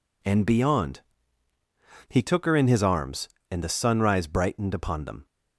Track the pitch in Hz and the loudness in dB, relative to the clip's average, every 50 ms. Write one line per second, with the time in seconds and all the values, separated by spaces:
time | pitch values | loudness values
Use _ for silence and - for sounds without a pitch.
0 | _ _ _ _ _ 101 101 107 101 101 117 117 127 147 151 123 82 69 67 - | _ _ _ _ _ 0 2 2 4 4 2 4 4 2 2 0 0 -4 -8 -12
1 | _ _ _ _ _ _ _ _ _ _ _ _ _ _ _ _ _ _ - - | _ _ _ _ _ _ _ _ _ _ _ _ _ _ _ _ _ _ -20 -20
2 | - _ - 135 - - 175 175 - 165 160 151 135 123 123 104 98 95 90 80 | -20 _ 0 0 2 2 -2 -2 0 0 2 4 4 4 4 4 4 2 2 0
3 | 69 65 67 - - - _ _ _ _ 92 87 82 85 - - - 117 113 113 | -2 -6 -8 -12 -12 -14 _ _ _ _ -8 -6 -6 -6 -6 -2 0 0 0 2
4 | 110 104 98 95 85 73 82 98 90 98 - - 104 98 92 90 - - 85 76 | 2 2 2 0 -2 -2 -2 -2 -2 -2 -2 -4 -6 -4 -4 -4 -6 -6 -6 -6
5 | 73 62 53 - - _ _ _ _ _ _ | -8 -10 -14 -16 -18 _ _ _ _ _ _